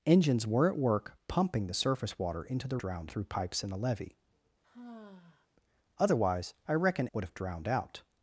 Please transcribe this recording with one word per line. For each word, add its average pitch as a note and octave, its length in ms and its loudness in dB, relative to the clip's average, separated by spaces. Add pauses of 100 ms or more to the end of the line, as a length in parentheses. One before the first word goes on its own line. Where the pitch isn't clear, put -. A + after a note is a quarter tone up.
Engines D3 420 6
were A#2+ 200 4
at F#3+ 120 0
work A2+ 340 2 (140)
pumping F3 400 0
the F2+ 80 -6
surface C3 420 -2
water E2+ 260 -4
into B2+ 240 -6
the B2+ 120 -2
drowned F2+ 360 -6
through G#2 180 -4
pipes - 380 -4
in G#2 80 -6
the F#2+ 60 -6
levee; A2+ 400 -4 (1800)
otherwise G#2+ 560 2 (160)
I D#3 60 2
reckon E3 380 2
would G#2+ 100 -2
have - 140 -10
drowned F2 360 -6
out. - 320 -2 (220)